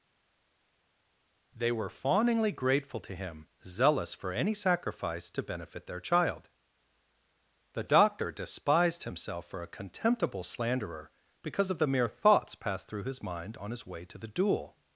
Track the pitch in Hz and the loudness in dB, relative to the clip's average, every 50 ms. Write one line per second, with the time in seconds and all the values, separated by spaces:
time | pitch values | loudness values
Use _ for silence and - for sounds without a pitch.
0 | _ _ _ _ _ _ _ _ _ _ _ _ _ _ _ _ _ _ _ _ | _ _ _ _ _ _ _ _ _ _ _ _ _ _ _ _ _ _ _ _
1 | _ _ _ _ _ _ _ _ _ _ _ 117 120 120 120 110 104 92 - - | _ _ _ _ _ _ _ _ _ _ _ -2 0 0 2 0 -2 -4 -6 -2
2 | - 131 156 202 233 240 233 226 220 214 143 - 127 127 135 147 139 - - 107 | 0 2 4 4 4 4 2 2 2 0 -2 0 2 2 2 2 0 -4 -8 -8
3 | - - 98 85 98 85 78 78 78 _ _ _ - 92 90 98 127 147 156 113 | -6 -6 -6 -6 -6 -6 -6 -10 -16 _ _ _ -14 -10 0 4 4 4 6 4
4 | 87 - - - - 92 90 104 139 208 214 - - 190 175 170 - 113 - - | 0 -2 -6 -6 -4 -4 -2 0 0 0 -2 0 2 0 0 2 0 -8 -6 -4
5 | - 85 85 87 - - - - 95 - 92 85 85 - - 87 - - 90 90 | -4 -4 -4 -4 -8 -6 -6 -6 -4 -4 -6 -8 -8 -10 -12 -12 -10 -8 -10 -10
6 | - - 175 175 175 123 82 82 - _ _ _ _ _ _ _ _ _ _ _ | -2 2 2 4 4 2 -2 -4 -12 _ _ _ _ _ _ _ _ _ _ _
7 | _ _ _ _ _ _ _ _ _ _ _ _ _ _ _ 117 104 - 143 165 | _ _ _ _ _ _ _ _ _ _ _ _ _ _ _ -6 0 4 6 6
8 | 202 214 208 - 101 87 80 - 92 - - - _ 143 147 170 175 170 165 - | 6 6 4 -2 -4 -4 -4 -6 -6 -6 -6 -2 _ 2 4 4 4 2 0 -4
9 | - 120 104 - - - 90 87 85 - - 90 85 - - - 101 92 - - | -8 -8 -6 -4 -4 -4 -4 -6 -8 -8 -8 -8 -8 -8 -8 -10 -10 -10 -8 0
10 | - 233 240 - - 139 - 95 87 - - - 117 117 127 131 110 87 82 78 | 2 2 2 2 0 -2 -2 -6 -6 -6 -4 -2 0 0 0 0 -2 -6 -8 -10
11 | 78 - _ _ _ _ _ _ - 127 - - 196 175 185 139 156 139 135 131 | -12 -16 _ _ _ _ _ _ -10 -6 -2 0 0 0 2 0 2 2 4 2
12 | 123 113 - _ - 208 208 - - - - _ - 107 98 92 - - 107 104 | 2 0 -2 _ 6 6 6 6 4 0 -14 _ -4 -2 -2 -2 -6 -6 -6 -6
13 | 95 131 135 - - 95 87 85 85 95 113 - 95 104 117 123 - 92 90 85 | -4 -6 -6 -6 -6 -6 -6 -4 -6 -8 -8 -8 -8 -8 -8 -8 -8 -10 -10 -10
14 | 87 - - 92 98 107 - - 196 208 160 90 73 - _ _ _ _ _ | -10 -12 -12 -12 -12 -6 -2 0 2 2 2 0 -2 -8 _ _ _ _ _